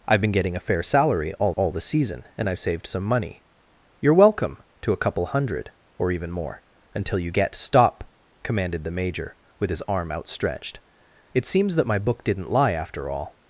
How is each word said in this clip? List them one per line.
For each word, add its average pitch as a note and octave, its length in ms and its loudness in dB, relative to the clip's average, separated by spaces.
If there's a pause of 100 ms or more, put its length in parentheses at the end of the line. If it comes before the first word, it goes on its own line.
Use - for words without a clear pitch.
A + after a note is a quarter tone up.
I've G#2+ 140 4
been G#2+ 100 2
getting F#2 240 0
a F2+ 60 -4
fair F2 200 0
salary F#2+ 520 2
all G2 200 0
all F2 220 0
the F#2 100 -4
season, G#2 440 -2 (120)
and G#2 120 -2
I've F#2 120 -4
saved E2+ 280 -4
some F#2 180 -4
money. A2 400 -2 (560)
You're D3+ 140 4
welcome F#3+ 440 4 (240)
to A2 100 0
a F#2 60 0
couple F2+ 280 -2
hundred, B2+ 460 -2 (260)
or F2+ 120 2
even E2+ 200 -4
more, E2+ 320 -8 (320)
until G#2 240 -2
you F2 120 -2
get," G2 240 0
"Stop!" - 560 2 (320)
commanded F2 420 -2
the E2 120 -4
Major, F2 400 -4 (240)
with G2 80 0
his E2+ 140 -4
arm F2+ 280 -2
outstretched. - 680 -6 (540)
"It C3 100 0
seems F#3+ 320 2
that D#3 100 2
my G#2+ 120 0
book A2 260 -2
didn't F#2+ 260 -2
lie, B2 220 2
after D#2+ 380 -6
all. C#2+ 280 -8 (120)